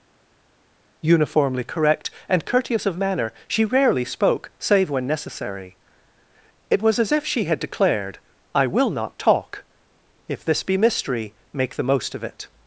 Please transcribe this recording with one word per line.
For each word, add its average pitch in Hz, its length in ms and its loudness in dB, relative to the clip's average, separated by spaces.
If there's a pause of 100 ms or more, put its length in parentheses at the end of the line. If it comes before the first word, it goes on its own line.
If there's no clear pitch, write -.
(1000)
Uniformly 147 640 2
correct 156 480 0 (180)
and 180 180 0
courteous 247 400 0
of 175 120 0
manner, 185 340 -2 (140)
she - 180 0
rarely 220 400 2
spoke, - 540 0
save 190 320 2
when 131 160 -2
necessary. 104 720 -6 (960)
It 196 120 2
was 220 160 2
as 226 140 0
if 302 120 0
she 226 200 -2
had 156 160 0
declared, 110 580 -2 (340)
"I 139 140 2
will 208 240 0
not 120 280 -6
talk. - 460 0 (600)
If - 180 -6
this 156 200 0
be 190 120 0
mystery, 131 580 0 (180)
make 127 240 -2
the 127 120 -2
most 135 280 0
of 104 80 -6
it." - 240 -12 (180)